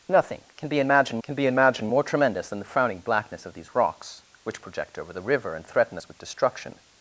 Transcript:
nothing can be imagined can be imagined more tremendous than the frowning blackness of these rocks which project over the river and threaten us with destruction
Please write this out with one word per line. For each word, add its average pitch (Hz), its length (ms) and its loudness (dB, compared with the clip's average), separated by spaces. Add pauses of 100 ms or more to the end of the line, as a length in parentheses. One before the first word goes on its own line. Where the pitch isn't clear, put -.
nothing 175 340 2 (160)
can 151 120 -8
be 147 100 0
imagined 135 440 2
can 143 120 -8
be 139 100 0
imagined 127 440 4
more 135 140 2
tremendous 127 460 0
than 104 100 -8
the 101 60 -10
frowning 117 340 0
blackness 107 460 -2
of 87 80 -14
these 85 220 -12
rocks - 480 -2 (200)
which - 180 -8
project - 360 -8
over 80 140 -10
the 90 100 -10
river 107 340 -2
and 82 100 -12
threaten 113 320 2
us 85 140 -12
with - 100 -20
destruction - 560 -4 (260)